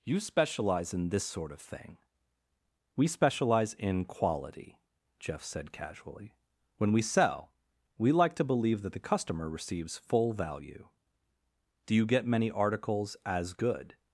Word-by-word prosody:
"You 190 - 0
specialize 110 - 0
in 90 -1 -2
this 100 +1 0
sort 80 -2 -7
of 70 - -15
thing?" - - -15 1.0
"We 135 - +4
specialize 130 - +3
in 95 -4 -2
quality," - - -4 0.4
Jeff - - -7
said - - -8
casually. - - -13 0.4
"When 105 -1 +2
we 110 +1 +4
sell, 110 +1 +2 0.5
we 115 +5 +5
like 170 +1 +5
to 135 - +1
believe 115 -4 +2
that 95 -2 -7
the - - -10
customer 80 -1 -1
receives 80 +1 -7
full 115 -1 +1
value." 75 -9 -8 1.0
"Do - - -2
you 110 0 +5
get 130 +2 +3
many 115 -1 +2
articles 105 0 -1
as 90 -1 -2
good?" - - -3
110 Hz, 145 wpm, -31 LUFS, 90-120 Hz, 1.0 s, we